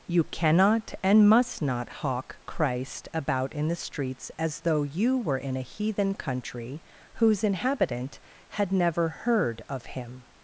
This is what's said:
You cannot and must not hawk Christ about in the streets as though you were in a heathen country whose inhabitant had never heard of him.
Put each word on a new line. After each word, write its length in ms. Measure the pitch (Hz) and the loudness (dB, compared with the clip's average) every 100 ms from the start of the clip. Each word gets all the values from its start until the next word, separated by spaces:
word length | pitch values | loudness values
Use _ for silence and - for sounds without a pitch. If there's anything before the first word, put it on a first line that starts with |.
| - | 2
You 160 | 170 | 0
cannot 680 | 156 - 160 165 196 220 - - | 2 0 2 6 4 2 -2 -4
and 260 | 190 214 208 | 4 6 8
must 320 | 226 247 - | 6 4 -2
not 280 | 143 120 120 | -2 -2 -4
hawk 500 | - 147 123 - - | -6 -4 -4 -6 -16
Christ 600 | - - 143 123 131 - - | -8 -2 0 0 -6 -10 -6
about 400 | 165 147 131 131 | -4 -2 -2 -2
in 140 | 147 156 | -2 -2
the 80 | |
streets 560 | 170 - - 131 131 - - | -2 -6 -4 -4 -4 -12 -6
as 240 | 165 - | -4 -2
though 220 | 170 156 | 0 0
you 340 | 143 151 233 262 | 0 0 0 0
were 200 | 202 131 | 0 -2
in 180 | 135 | -2
a 60 | 131 | -4
heathen 540 | 131 - 214 208 196 | -6 -4 -2 0 0
country 640 | 196 - 127 - 123 117 147 - - - | 0 -2 -4 -4 -8 -8 -10 -12 -20 -18
whose 280 | - 226 208 | 2 4 4
inhabitant 760 | 214 185 254 277 170 123 131 - - - - | 0 0 -2 0 0 0 -6 -10 -20 -20 -12
had 220 | - 190 | -4 0
never 380 | 185 175 165 165 | 2 2 2 -2
heard 520 | - 240 226 131 110 - | -2 0 2 2 -2 -6
of 160 | 135 - | -8 -6
him. 380 | - 120 127 120 - | -8 -8 -12 -18 -20